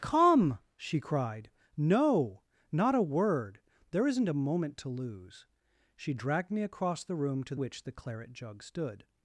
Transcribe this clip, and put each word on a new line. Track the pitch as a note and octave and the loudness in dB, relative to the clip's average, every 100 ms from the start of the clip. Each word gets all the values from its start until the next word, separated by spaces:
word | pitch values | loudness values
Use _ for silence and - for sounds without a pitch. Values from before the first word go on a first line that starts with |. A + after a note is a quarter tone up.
"Come!" | - D#4 F4 D#4 E3 A2+ _ | 2 6 8 8 6 2 _
she | _ - D#3 | _ -4 -4
cried. | - D3 A#2+ A2 A2 _ _ - | 0 -2 -2 -6 -14 _ _ -2
"No! | D3+ G#3+ D4+ G#3+ A#2 F#2+ _ _ _ | 4 4 4 4 0 -6 _ _ _
not | D#3 A#3 | 0 2
a | C4 | 2
word. | E3+ C#3+ G#3+ D3+ G#2 G2 _ _ _ | 2 2 2 0 -2 -14 _ _ _
There | E3 C#4 | 0 0
isn't | B3+ G3+ | 2 0
a | |
moment | C#3+ C#3 F3 D3+ - | 0 0 0 -2 -6
to | C3+ | -8
lose." | B2 B2+ G2 F2+ - _ _ _ _ _ | -6 -8 -10 -16 -20 _ _ _ _ _
She | _ - | _ -8
dragged | B2+ A#2+ D#3 F3+ | -4 -2 -4 -2
me | G#3+ | -6
across | G#3 - F3+ E3+ | -6 -4 -4 -4
the | - | -6
room | E3+ C#3+ C3+ | -2 -2 -2
to | B2+ C3+ | -6 -6
which | B2 - | -6 -8
the | - | -14
claret | - C3 A2+ A#2 | -12 -12 -10 -12
jug | B2 A#2 G#2 | -14 -16 -16
stood. | - - C#3+ G2 - _ | -14 -8 -8 -8 -20 _